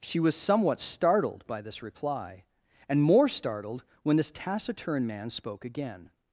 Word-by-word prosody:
She 170 Hz, -, -2 dB
was 160 Hz, -2 st, +3 dB
somewhat 200 Hz, +3 st, +3 dB
startled 180 Hz, +4 st, +2 dB
by 110 Hz, -3 st, -7 dB
this 110 Hz, +1 st, -12 dB
reply, 110 Hz, -5 st, -7 dB, 0.4 s
and 145 Hz, +1 st, +3 dB
more 190 Hz, -, +8 dB
startled 110 Hz, -, -5 dB, 0.2 s
when 150 Hz, 0 st, +4 dB
this 155 Hz, -1 st, +1 dB
taciturn 185 Hz, -, -4 dB
man 105 Hz, +1 st, -7 dB
spoke 110 Hz, -2 st, -7 dB
again. 120 Hz, -8 st, -9 dB
145 Hz, 150 wpm, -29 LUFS, 110-170 Hz, 0.4 s, more